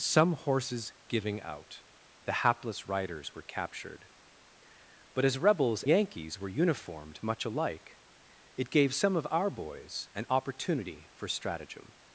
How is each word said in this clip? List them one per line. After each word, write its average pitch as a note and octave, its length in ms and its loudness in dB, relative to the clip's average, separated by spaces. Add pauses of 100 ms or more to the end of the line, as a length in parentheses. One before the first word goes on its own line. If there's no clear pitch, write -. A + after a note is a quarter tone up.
Some E3 300 6
horses C3 640 -2 (160)
giving G#2+ 320 -2
out, D2+ 420 -12 (420)
the - 160 -2
hapless A#2+ 460 0
riders F2+ 480 -4
were D#2+ 80 -14
captured. - 640 -10 (1040)
But C3+ 120 2
as C3 120 2
Rebels C#3 460 4
Yankees C#3 560 2
were G2 120 -4
uniformed F2+ 720 -2
much A2+ 240 -2
alike, A2+ 540 -4 (560)
it C3 120 -2
gave C#3 240 6
some F#3+ 240 2
of C#3+ 140 0
our F3+ 180 2
boys D#2 640 -8
an G#2 160 -4
opportunity B2+ 880 -2
for G#2 120 -8
stratagem. - 680 -6 (200)